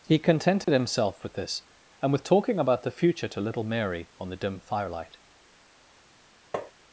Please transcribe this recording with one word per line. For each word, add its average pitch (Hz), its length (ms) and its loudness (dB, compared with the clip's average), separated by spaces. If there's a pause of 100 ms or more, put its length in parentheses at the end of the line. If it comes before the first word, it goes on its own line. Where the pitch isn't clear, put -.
He 160 100 4
contented 175 540 2
himself 120 500 0
with - 120 -10
this, - 280 -8 (400)
and 139 100 2
with 139 120 0
talking 202 340 2
about 127 260 2
the 123 80 -4
future 170 360 0
to - 140 -6
little 110 220 -2
Mary 104 540 -4
on 92 120 -8
the 92 60 -6
dim 98 240 -6
firelight. 90 600 -6 (1700)